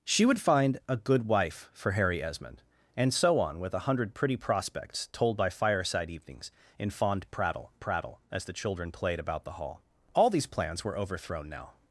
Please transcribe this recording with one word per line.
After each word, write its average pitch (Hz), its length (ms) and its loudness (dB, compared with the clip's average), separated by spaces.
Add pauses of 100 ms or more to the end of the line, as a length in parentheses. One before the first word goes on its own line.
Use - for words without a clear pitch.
she - 220 4
would 262 160 4
find 139 460 6
a 131 100 0
good 123 300 2
wife 98 460 0
for - 180 -2
Harry 92 320 2
Esmond: 69 380 -8 (360)
and 127 160 2
so 175 240 6
on, 80 220 0
with 90 160 -4
a 90 100 -4
hundred 123 300 0
pretty 135 200 0
prospects - 760 -4
told 113 260 2
by 98 140 2
fireside 95 580 0
evenings, 71 420 -14 (260)
in 107 120 -2
fond 98 420 0
prattle 82 480 -4
prattle, - 520 -6
as 98 140 -6
the 92 80 -10
children 87 400 -6
played 87 260 -2
about 80 240 -6
the - 100 -12
hall. 73 280 -10 (340)
All 214 140 6
these 175 180 0
plans 85 380 -4
were 98 120 -4
overthrown 87 520 -6
now. 71 240 -12 (180)